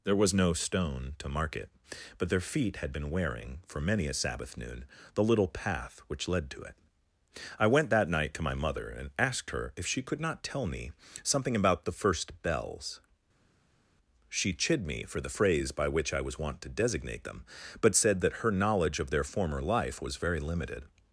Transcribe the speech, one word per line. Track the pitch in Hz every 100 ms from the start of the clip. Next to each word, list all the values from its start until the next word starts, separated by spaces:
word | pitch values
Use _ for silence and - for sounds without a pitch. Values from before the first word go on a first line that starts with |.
There | 98
was | 101 101
no | 95 92
stone | 87 - 95 82 65 65 73
to | 71
mark | 73 80
it, | - 50 _ - - - -
but | 92
their | 95
feet | - 160 110 -
had | 73
been | 71 73
wearing, | 87 82 58 57 67 -
for | 73
many | 78 110 73
a |
Sabbath | - 71 60 57 -
noon, | 58 62 67 - -
the | -
little | 107 110 95
path | - 107 82 - - -
which | 71 -
led | 90 69
to | -
it. | - - _ _ _ _ _ - - -
I | 107
went | 143 139
that | 110 85
night | 80 71
to | -
my | 78
mother, | 65 76 58 55
and | 57 69 -
asked | 131 123 -
her | 60 60 -
if | -
she | -
could | 131 147
not | 160 -
tell | - 143 101
me | 62 58 - - -
something | - 139 131
about | 110 95 90
"the | -
first | - 104 87 - -
bells." | 87 71 50 50 - - _ _ _ _ _ _ _ _ _ _ _ _ _
She | - 101
chid | 82 - 156 82
me | 57
for | - 78
the | 67
phrase | - 101 78 65
by | - 73
which | 78 76
I | 69
was | 67 65
wont | 76 64
to | 67
designate | 67 120 82 62 57
them, | - - - - - -
but | 113
said | 95 110 95
that | 90 -
her | 117
knowledge | 95 101 104 82 -
of | -
their | 73
former | 71 - 85 71
life | 73 117 65 -
was | 65 67
very | 85 82
limited. | 73 85 65 - - _ _